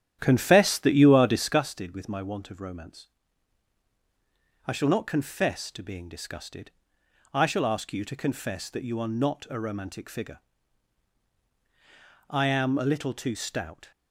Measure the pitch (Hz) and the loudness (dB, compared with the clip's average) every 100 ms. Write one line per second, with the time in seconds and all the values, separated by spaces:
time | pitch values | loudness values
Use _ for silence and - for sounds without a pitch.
0 | _ _ - 127 - 190 196 - 143 143 | _ _ 4 4 8 6 6 0 2 8
1 | 143 135 120 110 - 151 135 - 90 92 | 10 10 6 2 0 -2 -2 -10 -10 -10
2 | 92 98 98 104 98 98 95 87 80 - | -8 -8 -6 -10 -10 -12 -12 -12 -14 -20
3 | - _ _ _ _ _ _ _ _ _ | -20 _ _ _ _ _ _ _ _ _
4 | _ _ _ _ _ _ - 127 143 208 | _ _ _ _ _ _ -10 0 2 2
5 | - 160 - - 180 95 - - 95 92 | 0 -4 -4 -2 -2 -2 -14 -14 -12 -12
6 | 87 87 - 80 - 87 - _ _ _ | -12 -14 -12 -12 -14 -16 -18 _ _ _
7 | _ _ _ 139 156 202 123 107 - 98 | _ _ _ -2 0 0 -2 -2 -4 -8
8 | 101 135 143 120 - 95 - 117 123 113 | -8 -4 -4 -4 -8 -8 -8 -8 -6 -6
9 | 113 113 143 - - 120 110 101 95 - | -4 -2 -2 -2 -10 -8 -6 -6 -10 -12
10 | - - 107 - _ _ _ _ _ _ | -12 -12 -12 -14 _ _ _ _ _ _
11 | _ _ _ _ _ _ _ _ _ - | _ _ _ _ _ _ _ _ _ -20
12 | - _ _ 143 139 135 131 135 131 147 | -20 _ _ 0 2 2 0 0 0 0
13 | 139 120 139 107 - 123 80 82 - _ | -4 -4 -6 -6 -6 -6 -8 -14 -20 _
14 | _ | _